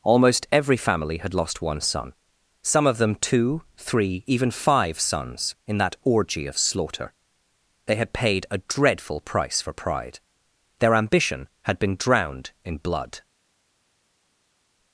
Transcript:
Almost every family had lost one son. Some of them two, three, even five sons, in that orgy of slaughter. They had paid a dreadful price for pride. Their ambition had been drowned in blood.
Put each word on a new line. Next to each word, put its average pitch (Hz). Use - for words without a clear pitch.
Almost 123
every 139
family 80
had 85
lost 85
one 76
son. 64
Some 147
of 120
them 110
two, 127
three, 95
even 123
five 110
sons, -
in 104
that 95
orgy 98
of 69
slaughter. -
They 110
had 110
paid 101
a 101
dreadful 98
price -
for 76
pride. 64
Their 113
ambition 110
had 98
been 98
drowned 85
in 85
blood. 80